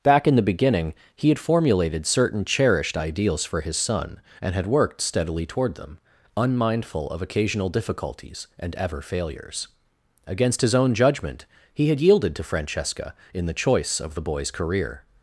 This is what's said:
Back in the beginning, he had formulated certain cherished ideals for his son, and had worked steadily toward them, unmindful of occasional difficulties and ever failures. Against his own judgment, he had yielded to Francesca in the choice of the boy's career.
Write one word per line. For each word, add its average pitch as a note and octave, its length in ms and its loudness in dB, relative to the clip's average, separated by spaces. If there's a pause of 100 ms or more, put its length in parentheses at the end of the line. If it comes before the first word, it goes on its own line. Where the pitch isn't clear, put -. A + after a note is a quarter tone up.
Back C#3+ 240 6
in C#3+ 80 6
the A#2+ 60 8
beginning, F#2+ 540 2 (200)
he D3 140 2
had D3+ 80 4
formulated F#2 680 2
certain A2+ 360 2
cherished G2 540 2
ideals E2 480 0
for E2+ 160 -4
his E2 160 -4
son, - 420 -4 (220)
and F2+ 140 -4
had F#2 100 0
worked A#2 340 0
steadily E2 460 -2
toward B2+ 300 -4
them, D2+ 240 -16 (360)
unmindful A2+ 760 0
of E2+ 100 -8
occasional G2+ 480 0
difficulties - 800 -6 (100)
and F2 180 -8
ever D2+ 260 -6
failures. - 680 -8 (580)
Against A#2 360 0
his A2+ 120 2
own B2+ 220 4
judgment, A2+ 500 0 (280)
he D3 160 0
had C#3+ 120 0
yielded D#3+ 340 4
to G2 80 -8
Francesca D2 720 -6 (200)
in F2+ 140 -4
the E2 60 -2
choice - 460 0
of D#2+ 160 -8
the - 60 -4
boy's D2+ 300 -4
career. E2+ 520 -4 (200)